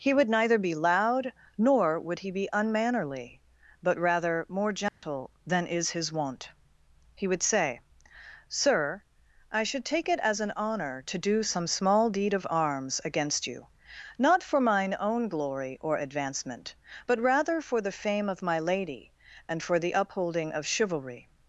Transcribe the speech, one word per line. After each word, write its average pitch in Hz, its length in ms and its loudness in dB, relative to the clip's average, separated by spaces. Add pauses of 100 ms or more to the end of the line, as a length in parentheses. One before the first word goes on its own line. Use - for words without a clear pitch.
"He 277 140 2
would 269 140 4
neither 226 280 4
be 185 160 0
loud 208 580 2 (280)
nor 208 400 6
would 170 180 -4
he 190 140 -6
be 196 200 -2
unmannerly, 214 880 -2 (440)
but 175 160 2
rather 170 500 2
more 202 240 -2
gentle 156 560 -6 (160)
than 175 220 0
is 170 240 -2
his 165 200 -4
wont. 143 380 -4 (640)
He - 140 -6
would 180 160 0
say, 156 380 0 (680)
'Sir, 180 560 0 (480)
I 214 100 -2
should 240 240 -4
take 330 240 -2
it 349 120 2
as 214 200 0
an 208 140 -2
honor 170 480 -4
to - 160 -6
do 208 240 2
some 175 240 -2
small 208 420 4
deed 202 240 0
of 190 160 -2
arms 143 560 0
against 147 400 -2
you, 120 220 -10 (500)
not 330 240 4
for - 180 0
mine 196 400 2
own 226 300 -2
glory 135 520 -4
or 156 160 0
advancement, 135 760 -4 (320)
but 247 140 2
rather 302 400 2
for 240 220 -2
the 196 180 -6
fame 208 300 -2
of 185 120 -6
my 170 160 0
lady 165 540 -4 (380)
and 165 120 -4
for 175 180 0
the 170 120 -2
upholding 170 640 -2
of 147 120 -4
chivalry.' 135 600 -4 (200)